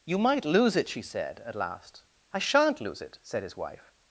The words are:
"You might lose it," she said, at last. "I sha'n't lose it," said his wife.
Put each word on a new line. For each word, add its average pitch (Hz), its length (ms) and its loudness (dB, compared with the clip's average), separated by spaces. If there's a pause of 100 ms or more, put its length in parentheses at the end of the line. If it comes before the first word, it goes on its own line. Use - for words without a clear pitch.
"You 170 120 -2
might 254 280 2
lose 196 300 4
it," 170 140 2
she - 120 -8
said, 82 440 -8
at 113 100 -10
last. 92 480 -6 (300)
"I 196 60 -2
sha'n't 294 420 4
lose 98 200 -6
it," - 200 -14
said 104 220 -6
his 87 120 -12
wife. 78 360 -10 (180)